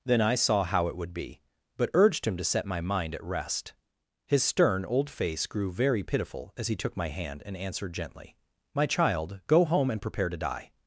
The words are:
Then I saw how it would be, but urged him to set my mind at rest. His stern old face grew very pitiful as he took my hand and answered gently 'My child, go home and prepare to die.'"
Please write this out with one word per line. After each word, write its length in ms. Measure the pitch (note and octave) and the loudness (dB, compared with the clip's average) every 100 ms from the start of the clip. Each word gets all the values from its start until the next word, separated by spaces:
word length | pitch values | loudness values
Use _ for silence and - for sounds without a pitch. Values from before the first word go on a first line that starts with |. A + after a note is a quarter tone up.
Then 160 | - A#2+ | 2 4
I 140 | A2 | 4
saw 280 | B2 - G#2 | 2 4 2
how 240 | F2+ F#2+ F2 | 4 2 2
it 80 | |
would 180 | E2 F2 | -2 -6
be, 280 | E2+ C2+ - _ _ _ - | -6 -8 -12 _ _ _ -4
but 140 | A#2+ | 2
urged 320 | - G#3 D#3 | 6 6 4
him 120 | - F2+ | -4 -2
to 60 | |
set 220 | - A2 | -2 -2
my 160 | F2+ F2 | -2 -2
mind 320 | F2 G2 E2 | 0 -2 -2
at 100 | D#2 | -6
rest. 500 | F2 F2 D2 - - _ _ _ _ _ | -4 -6 -4 -8 -8 _ _ _ _ _
His 180 | _ C#3 | _ 0
stern 420 | - - D3 F#2+ | 2 4 4 2
old 240 | F#2 B2+ C#3+ | 0 0 -2
face 360 | - F2+ D#2+ | -2 -4 -2
grew 260 | - G#2 G2 | -4 -2 -2
very 320 | F2+ C3+ A2+ | 0 0 0
pitiful 520 | - C3 F#2 C2 C2+ - | 0 -2 -2 -8 -10 -8
as 120 | A2 | -4
he 80 | A2 | -2
took 200 | - - | -2 -4
my 140 | E2+ | -4
hand 340 | D2+ D#2+ D2 G2 | -4 -8 -8 -8
and 120 | F#2 | -6
answered 360 | F#2+ - F#2+ | -6 -6 -6
gently 440 | F2 E2 - - _ _ _ _ | -6 -8 -10 -18 _ _ _ _
'My 120 | C#3+ D3+ | -2 0
child, 540 | - D3+ E2+ E2 G2 - | 2 2 2 -2 -8 4
go 160 | D#3+ | 4
home 260 | E3 D#3 C3+ | 6 4 2
and 120 | B2+ | 0
prepare 280 | G#2+ - F2+ | -4 0 0
to 80 | E2 | 0
die.'" 340 | D#2+ B1 - _ | -4 -4 -12 _